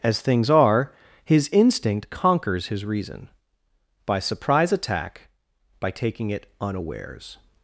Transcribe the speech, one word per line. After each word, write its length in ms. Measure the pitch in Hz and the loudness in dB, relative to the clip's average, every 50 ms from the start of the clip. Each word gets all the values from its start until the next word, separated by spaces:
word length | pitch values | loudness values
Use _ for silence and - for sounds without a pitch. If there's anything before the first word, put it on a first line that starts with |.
| - | 0
As 180 | 117 110 - | 0 -2 0
things 280 | - 139 127 120 110 123 | 0 2 2 2 4 4
are, 440 | 156 156 139 107 107 120 139 - _ _ _ _ _ _ _ | 6 6 6 6 4 2 0 -4 _ _ _ _ _ _ _
his 260 | - 160 156 143 - | 2 2 2 2 4
instinct 580 | - 202 220 247 - - - 110 101 104 - _ | 4 6 6 6 4 2 -2 -2 -2 -2 -4 _
conquers 580 | - - - 185 180 175 - 107 92 90 - | -10 -2 0 0 0 2 0 -2 -4 -4 -4
his 160 | - 110 98 101 | -6 -6 -6 -4
reason 440 | 104 107 104 92 - - - 143 - _ _ _ _ _ _ _ _ _ _ _ _ _ _ _ | -4 -4 -4 -4 -8 -12 -14 -16 -18 _ _ _ _ _ _ _ _ _ _ _ _ _ _ _
by 140 | - 101 95 | -2 -2 -2
surprise 540 | - - 113 - - - 139 151 170 175 208 | -2 -4 -8 -6 0 2 2 2 2 2 0
attack, 560 | 185 - - 101 82 76 - _ - - _ _ _ _ _ _ _ _ _ _ _ | -4 -2 -4 -4 -4 -4 -8 _ -20 -20 _ _ _ _ _ _ _ _ _ _ _
by 120 | - 95 | -6 -6
taking 380 | - - 123 113 110 - 117 104 | -6 -4 -4 -4 -4 -4 -6 -6
it 220 | 104 - - _ _ _ | -6 -8 -10 _ _ _
unawares. 800 | - 101 95 92 90 78 62 52 - - - - - - - - _ _ _ _ | -6 -6 -6 -6 -8 -8 -10 -12 -12 -14 -16 -18 -18 -20 -20 -20 _ _ _ _